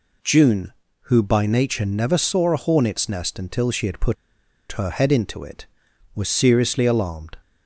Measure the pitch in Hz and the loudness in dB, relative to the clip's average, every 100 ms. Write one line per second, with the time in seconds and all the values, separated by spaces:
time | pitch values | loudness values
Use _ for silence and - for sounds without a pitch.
0 | _ _ - 151 143 101 90 _ _ _ | _ _ 0 4 4 2 -4 _ _ _
1 | - 120 101 110 104 117 135 - 101 101 | 2 2 4 0 2 0 0 -2 -4 -2
2 | 120 170 - 190 175 160 - 160 117 - | 0 0 0 0 0 0 2 2 2 -2
3 | - 95 87 - 92 - 123 - 104 - | -6 -6 -8 -8 -6 -2 -2 -2 -6 0
4 | - - _ _ _ _ - - 95 - | 0 0 _ _ _ _ -12 -6 -6 -2
5 | 139 139 101 - 71 - - _ _ _ | 2 2 -2 -10 -14 -16 -20 _ _ _
6 | - - 98 - 127 120 120 - 120 117 | -14 -8 -4 2 4 4 2 0 0 0
7 | 92 80 80 - _ _ | -2 -8 -14 -20 _ _